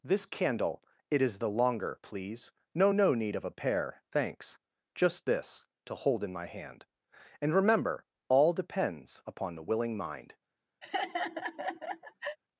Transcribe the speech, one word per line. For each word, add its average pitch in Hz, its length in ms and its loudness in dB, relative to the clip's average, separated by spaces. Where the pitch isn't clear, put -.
This 180 220 0
candle, 113 560 0
it 143 100 4
is 117 160 2
the 110 120 -2
longer, 107 520 0
please; 101 500 -8
no 196 180 6
no 196 240 4
need 107 220 0
of 95 80 -4
a 92 60 -4
pair, 92 600 -2
thanks; - 480 -4
just - 340 0
this, - 400 -2
to 104 100 -8
hold 117 260 0
in 92 100 -4
my 87 140 -8
hand. 85 400 -14
And 151 120 2
remember, 190 520 2
all 147 240 8
depends 135 720 -4
upon 90 300 -6
the 80 100 -10
willing 110 320 0
mind. 76 380 -8